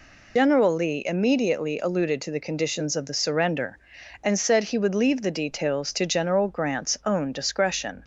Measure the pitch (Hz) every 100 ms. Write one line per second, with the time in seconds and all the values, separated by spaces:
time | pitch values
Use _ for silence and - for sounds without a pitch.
0 | - - - 240 277 285 202 165 165 147
1 | - 180 220 269 208 - 156 151 175 180
2 | 165 143 165 151 - 156 160 - 151 156
3 | 139 143 - 151 175 151 120 - _ -
4 | - - 208 202 - 220 208 233 202 196
5 | 254 269 196 156 151 - 151 139 143 -
6 | 180 175 170 190 202 175 151 135 104 -
7 | 214 190 139 131 135 - 190 - 107 90